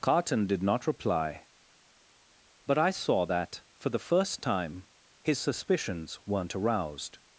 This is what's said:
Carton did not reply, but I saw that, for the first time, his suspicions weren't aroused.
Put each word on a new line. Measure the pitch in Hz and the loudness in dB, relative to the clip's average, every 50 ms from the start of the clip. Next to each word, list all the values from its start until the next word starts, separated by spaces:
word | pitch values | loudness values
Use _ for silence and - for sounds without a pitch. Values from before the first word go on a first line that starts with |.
Carton | - 131 147 170 175 - 139 113 104 | 4 4 2 2 2 2 0 0 2
did | 95 98 87 92 | 2 2 2 2
not | 98 110 123 - | 2 2 2 0
reply, | 160 143 - - 110 87 82 78 78 69 - - _ _ _ _ _ _ _ _ _ _ _ _ _ _ _ _ _ _ _ _ _ _ _ _ | -2 -4 0 0 0 0 2 0 -2 -6 -10 -18 _ _ _ _ _ _ _ _ _ _ _ _ _ _ _ _ _ _ _ _ _ _ _ _
but | - 139 | 0 2
I | 151 160 185 | 4 4 2
saw | 190 - - - 123 95 90 | 0 0 0 2 4 4 4
that, | 85 90 87 85 - - - - _ _ | 2 0 0 0 -4 -8 -18 -18 _ _
for | _ - 131 | _ -4 -2
the | 113 110 | -2 -2
first | - - 170 185 196 - - - | 0 2 2 2 2 0 -4 -6
time, | - 135 104 92 87 78 78 90 90 _ _ _ _ _ _ _ | -2 -2 -2 0 -2 -4 -8 -12 -14 _ _ _ _ _ _ _
his | _ - 147 | _ -2 -2
suspicions | - - - 123 - - - 190 160 - - 90 85 80 - - - - | 0 0 -2 -4 -4 0 0 0 0 0 -4 -4 -6 -6 -8 -12 -12 -4
weren't | 101 101 98 90 85 - | -2 -2 -2 -2 -2 -4
aroused. | 98 101 117 113 101 85 76 76 71 - - - - _ _ _ | 0 0 0 0 0 -2 -4 -6 -10 -12 -14 -14 -18 _ _ _